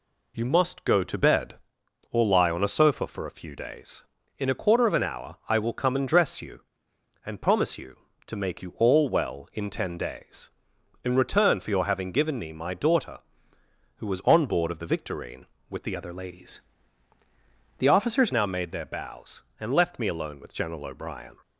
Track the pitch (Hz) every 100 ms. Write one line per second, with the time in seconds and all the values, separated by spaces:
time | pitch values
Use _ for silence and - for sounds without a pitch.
0 | _ _ _ - 120 160 175 - - 104
1 | 90 98 147 104 65 - _ _ _ _
2 | _ 120 110 92 87 85 101 - 156 -
3 | 80 - 76 - 80 69 60 57 - -
4 | _ _ _ _ 135 131 - 233 233 160
5 | 90 64 65 92 - 113 110 - 135 131
6 | 135 160 160 - 69 - _ _ _ _
7 | _ _ - 104 - 220 160 - 65 62
8 | _ _ - 104 98 85 90 - 117 151
9 | 139 90 69 69 71 - 101 - 95 87
10 | 85 65 - - - _ _ _ _ _
11 | 127 127 123 196 208 104 - 98 87 95
12 | 95 104 156 135 80 80 85 95 151 170
13 | - 69 _ _ _ _ _ _ _ _
14 | 104 92 120 165 127 92 82 80 85 165
15 | - 80 62 64 - _ _ 185 117 95
16 | 87 87 92 90 - - _ _ _ _
17 | _ _ _ _ _ _ _ _ 131 180
18 | 233 247 247 123 101 92 87 87 78 82
19 | 69 58 - - _ _ 110 143 175 -
20 | 110 82 76 71 67 - 85 82 71 65
21 | 80 65 60 55 _